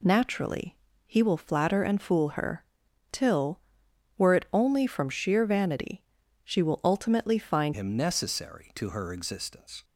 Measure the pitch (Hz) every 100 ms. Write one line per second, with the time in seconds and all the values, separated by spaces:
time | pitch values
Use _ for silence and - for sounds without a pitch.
0 | 180 208 254 - - - - _ _ _
1 | _ 220 220 160 - 151 156 196 190 202
2 | - 170 147 - - 170 _ _ _ _
3 | _ - 262 165 139 170 _ _ _ _
4 | _ - 185 180 - 190 262 277 262 -
5 | 135 - - 208 220 202 190 143 - 190
6 | _ _ _ _ - - 160 - 175 196
7 | - 226 - 220 - 151 147 143 98 110
8 | 170 - 101 - - 82 - - 101 107
9 | 87 90 - 95 - - - - _